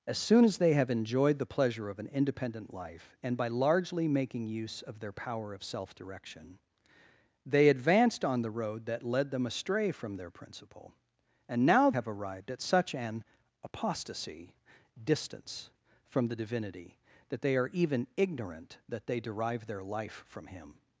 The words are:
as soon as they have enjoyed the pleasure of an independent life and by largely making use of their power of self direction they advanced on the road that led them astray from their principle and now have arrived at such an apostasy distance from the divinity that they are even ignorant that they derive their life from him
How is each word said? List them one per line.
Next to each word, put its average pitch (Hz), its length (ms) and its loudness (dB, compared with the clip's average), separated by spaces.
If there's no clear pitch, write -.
as 123 100 -4
soon 233 280 8
as 202 120 2
they 165 160 6
have 135 160 4
enjoyed 127 480 2
the 135 80 -2
pleasure 113 420 -2
of 101 120 -8
an 107 80 -8
independent 127 680 -2
life 85 480 -14
and 123 160 -2
by 120 120 -2
largely 165 580 2
making 131 400 0
use 110 340 -6
of 110 180 -12
their 107 120 -8
power 110 420 -8
of 95 100 -12
self 98 300 -8
direction 92 640 -14
they 143 240 8
advanced 170 560 4
on 123 160 2
the 113 100 -2
road 110 360 -4
that 117 160 -4
led 131 260 2
them 127 160 0
astray 190 460 -2
from 104 260 -8
their 90 140 -10
principle - 600 -18
and 123 200 2
now 254 240 8
have 117 180 -2
arrived 101 420 -8
at 127 100 -6
such - 360 2
an 113 260 -6
apostasy - 920 -8
distance - 680 -4
from 123 220 0
the 117 100 -4
divinity 104 640 -6
that 123 140 -6
they 135 140 4
are 127 120 2
even 143 480 2
ignorant 117 600 -2
that 110 180 -8
they 120 140 -2
derive 113 460 -4
their 101 180 -8
life 104 420 -8
from 80 220 -14
him 78 300 -16